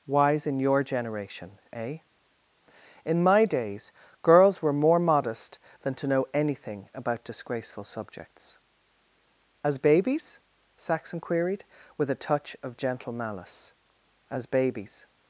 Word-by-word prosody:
"Wise 145 +2 +3
in 135 -2 -1
your 135 +1 +3
generation, 105 -7 -6
eh? 120 +7 -8 1.1
In 165 +2 +2
my 200 +4 +7
days 110 - -4 0.3
girls 180 +3 +8
were 150 -2 +2
more 155 +4 +5
modest 145 -9 0 0.2
than 135 - -3
to 140 - -4
know 135 -1 +2
anything 140 -9 -3
about 120 -3 -4
disgraceful 120 0 -6
subjects." - - -10 1.0
"As 145 -1 0
babies?" 185 - +3 0.4
Saxon 165 0 -4
queried, 175 +4 -2 0.3
with 150 -2 -1
a 135 - 0
touch 145 +1 -2
of 125 -2 -10
gentle 125 -1 -4
malice. 110 -6 -6 0.6
"As 130 -3 -6
babies." 130 -6 -2
140 Hz, 120 wpm, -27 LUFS, 120-160 Hz, 1.1 s, girls